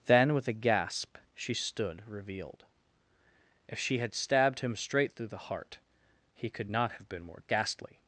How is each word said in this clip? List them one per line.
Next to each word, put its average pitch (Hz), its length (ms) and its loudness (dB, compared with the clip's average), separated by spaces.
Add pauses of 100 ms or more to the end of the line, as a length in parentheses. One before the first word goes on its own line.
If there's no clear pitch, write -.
Then 127 260 8
with 139 140 2
a 117 60 0
gasp 107 640 0 (180)
she - 180 -4
stood 92 540 -4
revealed. 98 580 -10 (1000)
If - 120 -8
she 131 200 0
had 117 140 -4
stabbed 135 460 2
him 120 160 -2
straight 139 400 0
through 117 120 -8
the 101 100 -10
heart - 400 -8 (580)
he 113 140 -6
could 101 220 -8
not 113 240 0
have - 160 -18
been 85 160 -10
more 85 240 -16
ghastly. - 480 -2 (100)